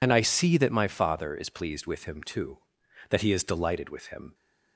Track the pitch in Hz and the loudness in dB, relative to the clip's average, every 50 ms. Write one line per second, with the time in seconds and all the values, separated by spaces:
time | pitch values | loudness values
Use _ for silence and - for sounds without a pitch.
0 | 123 127 123 117 110 - - - 175 175 170 147 139 120 - 113 104 98 - - | 6 6 6 6 6 4 2 2 4 4 6 6 4 4 4 2 0 0 2 0
1 | 98 80 80 80 80 73 76 - - - _ - 90 80 76 73 - 85 80 71 | 0 0 0 -2 -4 -8 -6 -8 -8 -10 _ -6 -6 -4 -4 -6 -6 -6 -6 -6
2 | - - 78 76 76 - - 113 85 65 67 _ _ _ _ _ _ _ _ - | -6 -10 -10 -10 -12 -8 -6 -6 -6 -6 -10 _ _ _ _ _ _ _ _ -20
3 | - _ - 95 107 107 98 90 - - 95 85 85 85 90 80 71 - 73 - | -4 _ 0 2 2 2 0 0 0 -2 -2 0 0 -2 -2 -4 -6 -10 -12 -14
4 | - - - - - - _ _ _ _ _ _ _ _ _ | -12 -14 -14 -14 -16 -18 _ _ _ _ _ _ _ _ _